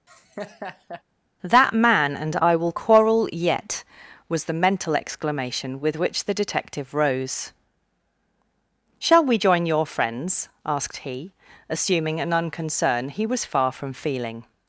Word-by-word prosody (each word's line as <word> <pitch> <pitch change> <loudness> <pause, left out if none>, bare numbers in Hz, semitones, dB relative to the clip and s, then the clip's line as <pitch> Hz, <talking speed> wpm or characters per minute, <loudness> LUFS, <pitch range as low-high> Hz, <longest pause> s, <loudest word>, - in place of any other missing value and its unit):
"That 245 +9 +6
man 225 -12 +4
and 155 +4 -4
I 170 0 +4
will 170 +1 -1
quarrel 220 +3 +5
yet," 170 0 -2 0.5
was 165 -2 -2
the 165 - -4
mental 175 -2 +1
exclamation 135 -3 -4
with 155 +1 -1
which 175 - -2
the 205 - -2
detective 145 -9 -4
rose. 135 -3 -1 1.5
"Shall 335 -1 +6
we 240 -4 +2
join 180 -3 +3
your 160 -1 +1
friends?" 135 +7 -3 0.2
asked 145 -2 -3
he, 140 +7 -10 0.4
assuming 160 -1 0
an 170 0 -2
unconcern 155 -6 -1
he 215 +10 -4
was 250 +1 -2
far 130 -3 0
from 135 0 -9
feeling. 120 -4 -6
160 Hz, 125 wpm, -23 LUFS, 140-185 Hz, 1.5 s, That